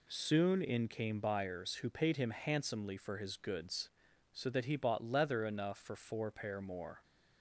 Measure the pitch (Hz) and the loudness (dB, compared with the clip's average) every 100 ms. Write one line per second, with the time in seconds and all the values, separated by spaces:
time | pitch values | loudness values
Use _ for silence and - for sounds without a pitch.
0 | _ - - 156 180 190 139 120 113 - | _ -6 4 6 8 4 2 2 0 0
1 | 110 107 107 104 95 90 95 - 120 - | 0 2 2 2 0 -4 -6 -4 -4 2
2 | 160 156 117 - - 151 - 113 101 95 | 2 2 0 -2 0 0 0 -2 -2 -4
3 | - 101 98 - - 90 87 - - _ | -6 -6 -6 -6 -4 -4 -4 -8 -8 _
4 | _ _ _ - 135 127 123 147 123 110 | _ _ _ -6 -2 -2 0 0 2 0
5 | 113 135 151 120 107 104 101 98 - 104 | 2 2 4 2 0 -2 -4 -6 -10 -12
6 | - 113 110 - 107 98 98 90 82 82 | -6 -4 -4 -6 -6 -6 -6 -6 -8 -10
7 | _ _ _ _ | _ _ _ _